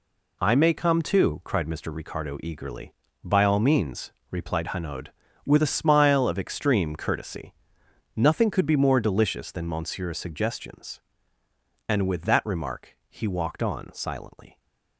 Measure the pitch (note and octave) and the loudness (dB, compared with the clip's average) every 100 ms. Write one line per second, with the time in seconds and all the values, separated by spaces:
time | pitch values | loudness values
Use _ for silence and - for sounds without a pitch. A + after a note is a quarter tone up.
0 | _ _ _ _ F#2+ B2 E3 D#3+ E3+ E3 | _ _ _ _ 2 4 4 2 0 0
1 | - G3 A#2 D2+ - F#2 D#2 D#2 - D#2 | 2 2 2 0 -2 -2 -2 -4 -6 -8
2 | D#2 D#2 D2+ C#2+ E2+ D2+ C2+ A#1 A1+ _ | -6 -6 -6 -6 -8 -8 -8 -8 -12 _
3 | _ _ F2 G2+ G2+ G2+ A#2+ D3+ D2+ B1 | _ _ 0 4 6 4 4 2 0 -6
4 | - _ _ F2+ - E2+ E2 F2+ D#2+ C2+ | -14 _ _ -8 -2 -4 -2 -6 -6 -8
5 | C#2+ _ _ _ - D3 D3+ - D#3+ D3 | -10 _ _ _ 2 4 4 0 4 6
6 | D3 C#3 A#2+ F2 F#2 - C#3+ A#2 D#2 D#2 | 6 4 2 -2 -6 -2 2 2 2 -2
7 | - E2 - - - _ _ _ _ _ | -4 -4 -6 -12 -14 _ _ _ _ _
8 | _ - C3+ D#3+ A3+ F#3+ D3 D3 C#3 C3 | _ 2 2 4 2 2 2 4 4 4
9 | G#2 F#2+ G#2+ B1 - F2 E2 D#2+ E2 - | 2 2 0 -2 -8 -6 -4 -4 -4 -6
10 | F2+ D#2+ F2 D#2 A2 - - - - - | -6 -6 -8 -4 -4 -4 -10 -10 -16 -18
11 | _ _ _ _ _ _ _ _ - G#2 | _ _ _ _ _ _ _ _ -2 0
12 | F#2+ F2 F2 B2+ - F2 C#2+ A#1 - _ | 2 0 2 0 0 -4 -4 -8 -14 _
13 | _ - G#2+ F2+ E2 - A2+ C2 G1+ - | _ -6 -4 -2 -4 -2 -4 -4 -8 -10
14 | - C2+ G1+ - - _ _ _ _ | -8 -8 -12 -18 -20 _ _ _ _